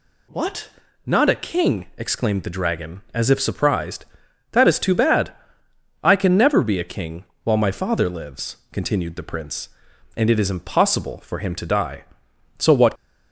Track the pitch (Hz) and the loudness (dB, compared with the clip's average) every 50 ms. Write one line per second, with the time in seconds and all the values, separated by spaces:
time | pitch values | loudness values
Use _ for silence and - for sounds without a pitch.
0 | _ _ _ _ _ _ - 180 277 403 - - - - _ - _ _ _ _ | _ _ _ _ _ _ -6 -4 -4 -4 -4 -8 -16 -16 _ -20 _ _ _ _
1 | _ 120 147 214 294 262 135 - - - - 349 349 196 117 95 92 - - - | _ -2 0 2 2 2 0 -2 -6 -4 -2 2 2 2 2 0 -4 -12 -12 -10
2 | 113 - - - - 110 101 98 82 90 85 92 90 85 85 82 80 80 87 98 | -8 -8 -4 -2 0 0 0 0 -4 -6 -4 -2 -2 -2 -2 -4 -8 -12 -12 -14
3 | - - - - 117 120 135 131 - - - - - 147 127 85 78 90 - - | -16 -8 -4 -2 2 2 2 2 0 -4 -2 0 0 0 0 0 -4 -6 -10 -12
4 | - _ - _ _ _ _ _ _ _ - 226 254 208 - - - - 180 185 | -16 _ -20 _ _ _ _ _ _ _ 2 4 4 4 2 2 0 0 2 2
5 | 254 320 285 123 92 - - - _ _ _ _ _ _ _ _ _ _ _ _ | 2 2 2 0 0 -4 -8 -20 _ _ _ _ _ _ _ _ _ _ _ _
6 | - 156 196 196 - 185 180 196 233 294 294 208 127 104 98 90 82 - - 110 | 2 2 2 4 4 4 4 6 4 4 4 2 2 2 0 -2 -2 -6 -6 -6
7 | 87 80 82 87 - _ _ _ _ 113 110 110 107 98 95 - 185 214 233 151 | -6 -6 -8 -12 -14 _ _ _ _ 0 2 2 2 0 0 -2 -2 -2 0 0
8 | 104 90 90 85 76 73 69 - - - - _ _ _ - 104 87 - 110 95 | 0 0 -2 -6 -10 -10 -12 -12 -12 -12 -14 _ _ _ -6 -6 -2 -2 -2 -2
9 | 85 85 85 - 80 - - 82 78 73 - - - - _ _ _ - _ _ | -2 -4 -6 -10 -10 -6 -6 -8 -6 -8 -10 -12 -12 -14 _ _ _ -20 _ _
10 | - - - - 113 110 113 107 101 92 95 87 - - - 165 202 196 - - | -20 -12 -4 0 2 2 4 2 2 0 -2 -4 -6 -2 2 2 2 2 0 -4
11 | 80 67 60 - - - 90 78 104 95 82 - 87 82 104 104 90 71 69 - | -4 -6 -10 -12 -10 -10 -8 -6 -4 -6 -6 -6 -4 -2 0 0 0 -2 -6 -14
12 | - - - _ _ _ _ _ _ _ _ - - - 151 123 120 113 - _ | -16 -20 -20 _ _ _ _ _ _ _ _ -2 2 4 6 6 6 4 2 _
13 | _ _ _ _ _ _ | _ _ _ _ _ _